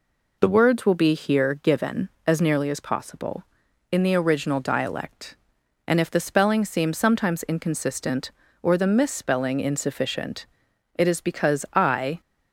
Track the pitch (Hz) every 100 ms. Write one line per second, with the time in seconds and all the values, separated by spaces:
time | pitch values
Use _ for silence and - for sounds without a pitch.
0 | _ _ _ _ 190 208 240 240 208 175
1 | 160 156 - 139 135 143 - 143 - -
2 | 190 _ - 160 165 143 143 143 - -
3 | - - - - - _ _ _ _ 180
4 | 185 185 165 151 151 139 131 127 120 -
5 | - _ - - _ _ _ _ - 160
6 | 165 175 - 196 202 220 202 - 160 160
7 | 220 226 185 165 - 165 175 156 135 -
8 | - 131 - _ _ _ 170 180 190 214
9 | 285 - - 127 131 135 139 143 147 -
10 | 131 - - - - _ _ _ _ -
11 | 175 170 175 - 151 143 - - 165 127
12 | 131 170 _ _ _